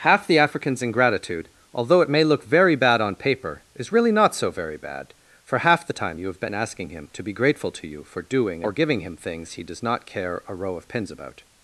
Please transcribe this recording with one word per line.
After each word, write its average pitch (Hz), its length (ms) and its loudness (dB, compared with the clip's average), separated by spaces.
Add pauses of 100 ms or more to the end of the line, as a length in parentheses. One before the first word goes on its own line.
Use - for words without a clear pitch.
Half 180 240 4
the 165 140 4
African's 143 420 0
ingratitude, 110 680 0 (260)
although 131 260 4
it 147 80 2
may 151 140 4
look 151 200 2
very 165 320 4
bad 120 260 4
on 101 120 0
paper, 90 480 -4 (140)
is - 160 -8
really 233 200 4
not 214 220 4
so 104 160 -2
very 80 260 -6
bad; 69 380 -12 (320)
for 131 140 -2
half 170 260 4
the - 80 -6
time 85 260 -6
you 90 100 -8
have 92 120 -10
been 104 140 -6
asking 104 340 -6
him 76 240 -14
to - 100 -14
be 95 120 -8
grateful 120 380 0
to - 140 -14
you 76 180 -14
for - 180 -12
doing 98 420 -2
or 107 80 -2
giving 143 280 0
him 82 180 -12
things 82 340 -10
he - 100 -12
does 82 200 -12
not 117 240 -4
care 90 420 -6
a 104 60 -10
row 92 240 -6
of - 100 -16
pins 104 220 -8
about. 71 320 -16 (220)